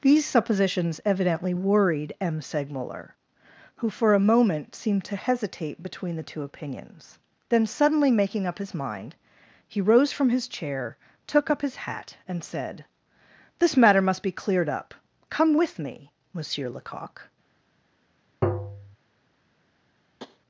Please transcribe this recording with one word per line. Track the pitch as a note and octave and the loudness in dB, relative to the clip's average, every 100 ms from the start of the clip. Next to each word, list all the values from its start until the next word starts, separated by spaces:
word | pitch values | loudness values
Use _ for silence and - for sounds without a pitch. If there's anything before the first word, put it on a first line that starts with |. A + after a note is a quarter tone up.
These | C4+ D4+ | 6 4
suppositions | D4 B3 A#3+ G3 F#3+ - E3+ D#3 | 4 0 2 0 2 0 -2 -2
evidently | G#3+ F#3+ F3+ E3 F3+ | -2 0 0 0 -2
worried | F3+ F#3+ G#3 G3 D3+ D3+ - | -2 2 4 2 0 -6 -6
M. | F3+ D#3 | -4 -4
Segmuller, | - D3+ C#3+ C#3 - F2 - _ _ _ _ - - _ | -4 -6 -4 -6 -8 -10 -14 _ _ _ _ -20 -20 _
who | A3+ | -6
for | - A3 | 0 4
a | G3+ | 4
moment | G3+ A#3 A3+ D#3 - | 6 4 4 0 -6
seemed | - A3 G3+ - | -6 -2 -2 -2
to | G3 | -6
hesitate | - B3+ G3 - D3+ - | -2 -2 -2 -6 -8 -6
between | E3 - F3+ E3 | -12 -8 -6 -6
the | |
two | D#3 D#3+ | -8 -8
opinions; | C#3+ - D3 A2 B1+ D#3+ - - _ _ _ | -10 -10 -10 -10 -12 -20 -20 -20 _ _ _
then, | A#3 A3 | 2 2
suddenly | - D4 D4+ C#4+ | 2 2 4 4
making | A3+ G3 G#3+ F#3 | 4 2 0 -4
up | E3+ | -4
his | G3 | -8
mind, | D#3+ C3+ G2+ G#2+ - _ _ _ _ _ | -6 -6 -6 -10 -16 _ _ _ _ _
he | G#3 | -2
rose | F#3+ A#3 C#4+ | 4 6 4
from | - C4+ | 2 2
his | B3 - | 2 -2
chair, | - D3 C3+ A#2+ - _ _ - | -8 -6 -4 -6 -10 _ _ 0
took | D4 D4 | 2 2
up | D4 | -4
his | C#4+ - | -4 -8
hat, | - - - - - | -10 -10 -12 -18 -8
and | F3+ | -8
said: | - D#3+ A#2 G2 - _ _ _ _ _ _ _ | -6 -8 -8 -10 -18 _ _ _ _ _ _ _
"This | E4+ | 2
matter | C4+ A3+ G3 | 6 6 6
must | F#3+ F#3 | 2 0
be | G3 | -4
cleared | - - F#3 D3+ | -4 -2 0 0
up. | A#2+ - - _ _ _ | -4 -8 -20 _ _ _
Come | - D#4+ | 0 2
with | D4+ E4+ - | 2 0 -4
me, | C#3+ - C#3+ _ _ | -10 -10 -20 _ _
Monsieur | F3 D3+ - B2+ | -12 -8 -6 -6
Lecoq." | C3+ - - - - - _ _ _ _ _ _ _ _ _ _ _ - G2 - - - _ _ _ _ _ _ _ _ _ _ _ _ _ - _ | -8 -12 -12 -12 -16 -20 _ _ _ _ _ _ _ _ _ _ _ -2 -2 -8 -14 -20 _ _ _ _ _ _ _ _ _ _ _ _ _ -20 _